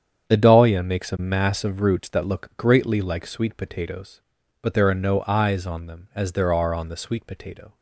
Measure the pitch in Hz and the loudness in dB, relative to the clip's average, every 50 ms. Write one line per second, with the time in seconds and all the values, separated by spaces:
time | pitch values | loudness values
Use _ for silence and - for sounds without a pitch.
0 | _ _ _ _ _ _ 113 104 110 113 113 113 120 117 101 95 90 92 90 90 | _ _ _ _ _ _ 2 6 8 8 10 10 8 6 4 0 -2 -2 -4 -4
1 | - - 95 92 90 92 95 95 98 98 101 - - 104 95 95 101 101 95 85 | -4 -6 -6 -6 -4 -2 0 0 0 0 -2 -2 -4 -6 -4 0 2 2 2 2
2 | - - - 90 82 95 95 - - - _ - - 117 123 131 - 113 110 104 | -2 -4 -4 -4 -2 -2 -6 -6 -8 -16 _ -2 2 4 4 4 4 0 -2 -2
3 | 95 90 85 85 - - - - 113 107 - - 101 - - - 85 85 - 95 | -2 -4 -6 -6 -8 -12 -6 -4 -4 -4 -4 -8 -12 -10 -8 -8 -8 -8 -10 -14
4 | 98 - - _ _ _ _ _ _ _ _ _ - 120 - 107 101 98 95 92 | -14 -18 -20 _ _ _ _ _ _ _ _ _ -8 -4 0 2 2 2 2 0
5 | 95 98 98 98 - - 101 107 107 101 98 92 87 92 85 82 85 82 82 85 | 0 0 0 0 0 0 0 0 0 0 -2 -4 -6 -8 -8 -8 -10 -14 -16 -18
6 | 92 _ _ 104 101 90 90 101 95 87 85 85 85 85 85 82 82 82 85 - | -20 _ _ -8 -6 -6 -2 -2 0 0 0 0 0 -2 -2 -4 -6 -8 -12 -14
7 | - - 117 113 _ - 92 _ - 92 82 - - 107 _ _ | -8 -8 -8 -8 _ -14 -16 _ -14 -16 -16 -16 -20 -20 _ _